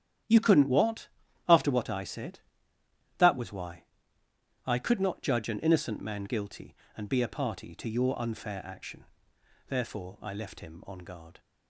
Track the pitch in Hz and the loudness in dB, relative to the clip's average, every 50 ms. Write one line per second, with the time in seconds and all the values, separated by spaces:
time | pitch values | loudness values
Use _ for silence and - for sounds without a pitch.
0 | _ _ _ _ _ _ 220 226 220 - 190 151 135 120 127 143 208 226 220 - | _ _ _ _ _ _ 6 6 8 8 8 8 8 6 4 4 2 2 -2 -8
1 | - - _ _ _ _ _ _ _ - 170 160 - 147 127 123 110 - 104 95 | -16 -20 _ _ _ _ _ _ _ 6 6 6 6 2 0 0 0 -2 -4 -6
2 | 98 - - 117 113 170 180 - _ _ _ _ _ _ _ _ _ _ _ _ | -6 -8 -8 -10 -10 -10 -12 -16 _ _ _ _ _ _ _ _ _ _ _ _
3 | _ _ _ - 185 - - 127 117 95 104 95 90 87 85 - _ _ _ _ | _ _ _ 4 4 4 4 2 -6 -6 -6 -8 -8 -8 -10 -14 _ _ _ _
4 | _ _ _ _ _ _ _ _ _ _ _ _ _ - 123 123 - - 240 190 | _ _ _ _ _ _ _ _ _ _ _ _ _ -2 -2 -2 0 0 0 2
5 | 190 190 - - - - 127 117 107 - 110 110 - 160 165 143 - - 110 - | 2 -2 -2 -2 -2 -2 0 0 -2 -4 -6 0 2 4 4 4 2 -4 -6 -6
6 | 110 113 104 104 101 98 123 107 104 101 - - - - - _ - _ _ - | -6 -6 -6 -6 -6 -4 -4 -4 -4 -6 -10 -16 -16 -18 -18 _ -20 _ _ -10
7 | 104 101 135 123 120 113 - - 139 117 98 - - 90 87 - - 113 110 120 | -6 -2 0 0 0 -2 -2 -4 -4 -4 -4 -6 -12 -14 -14 -8 -8 -4 0 0
8 | 127 127 131 - 120 117 110 - - 107 101 98 - 95 95 98 - - - 139 | 0 0 0 -2 -4 -4 -6 -6 -8 -8 -8 -8 -8 -10 -12 -12 -14 -16 -16 -16
9 | - - _ _ _ _ _ _ _ _ _ _ _ _ 135 127 117 - - 107 | -20 -20 _ _ _ _ _ _ _ _ _ _ _ _ -4 -4 -4 -4 -6 -8
10 | 90 92 98 - 113 104 98 101 110 - - - - 80 80 87 - - 95 92 | -8 -8 -12 -10 -10 -8 -6 -6 -8 -8 -10 -14 -14 -14 -14 -14 -12 -12 -12 -12
11 | 90 85 90 85 82 82 82 - _ _ _ _ _ | -12 -12 -14 -14 -14 -20 -20 -20 _ _ _ _ _